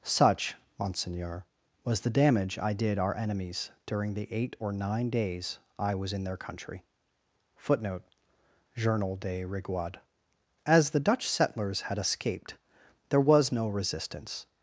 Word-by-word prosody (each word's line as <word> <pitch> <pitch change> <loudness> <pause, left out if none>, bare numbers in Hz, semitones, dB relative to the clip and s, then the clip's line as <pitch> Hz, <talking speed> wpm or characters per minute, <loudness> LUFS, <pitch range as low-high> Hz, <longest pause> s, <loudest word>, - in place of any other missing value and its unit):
Such, - - +4 0.2
Monseigneur, 90 -2 -4 0.4
was 115 -5 0
the 120 - 0
damage 115 -7 +4
I 105 0 -1
did 105 0 0
our 95 +1 +1
enemies 95 -5 -3 0.2
during 105 -1 -3
the 105 0 -5
eight 115 +3 -3
or 105 -2 -3
nine 105 +4 -2
days 95 -7 -2 0.2
I 100 0 0
was 95 0 -3
in 100 -1 -4
their 95 0 -5
country." - - -10 0.7
Footnote: 95 -4 -1 0.7
Journal 110 -4 +1
de 95 -1 -5
Riguad. 95 -1 -5 0.7
As 155 -1 +7
the 150 - +2
Dutch 230 - +2
settlers 105 - +1
had - - -2
escaped, - - -1 0.5
there 140 - +5
was 145 -2 +7
no 115 -2 0
resistance. 100 - -4
100 Hz, 140 wpm, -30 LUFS, 95-115 Hz, 0.7 s, As